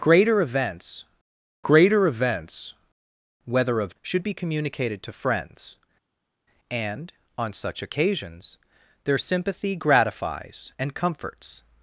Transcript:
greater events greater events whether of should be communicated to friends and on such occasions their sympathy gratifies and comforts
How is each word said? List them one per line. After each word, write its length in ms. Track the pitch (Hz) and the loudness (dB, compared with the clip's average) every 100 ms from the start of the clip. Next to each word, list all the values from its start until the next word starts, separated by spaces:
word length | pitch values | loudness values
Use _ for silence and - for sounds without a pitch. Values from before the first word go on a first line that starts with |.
greater 400 | 156 170 214 214 | 8 6 6 2
events 640 | 147 131 120 87 - - - _ _ _ _ _ | 2 0 -2 -6 -10 -12 -16 _ _ _ _ _
greater 420 | - 151 190 214 185 | 6 8 8 6 2
events 680 | 113 123 98 78 - - - _ _ _ _ _ _ - | 0 -2 -2 -8 -12 -12 -18 _ _ _ _ _ _ -2
whether 340 | 123 123 117 | 0 2 0
of 160 | 98 - | -2 -6
should 220 | - 185 | -4 -2
be 100 | 196 | -2
communicated 720 | - 170 156 151 - 123 104 | -4 -2 -2 -4 -4 -4 -4
to 100 | - | -10
friends 640 | - 131 107 73 - - - _ _ _ _ _ _ _ _ _ | -6 -2 -2 -4 -18 -20 -20 _ _ _ _ _ _ _ _ _
and 420 | 120 107 110 170 _ _ - | -6 -6 -6 -10 _ _ -6
on 160 | - | -4
such 300 | - 95 - | -2 -4 -6
occasions 720 | 101 139 180 196 95 85 - - _ _ _ _ | -8 -2 0 -2 -8 -14 -18 -20 _ _ _ _
their 160 | - 139 | -2 0
sympathy 560 | - 180 180 185 196 | 2 0 -2 -4 -4
gratifies 960 | 185 156 131 110 - 85 76 - - - - | -2 4 6 4 -2 -6 -6 -12 -14 -14 -8
and 160 | 139 | -8
comforts 680 | - 175 160 - _ - - _ _ | -2 -4 -4 -12 _ -18 -18 _ _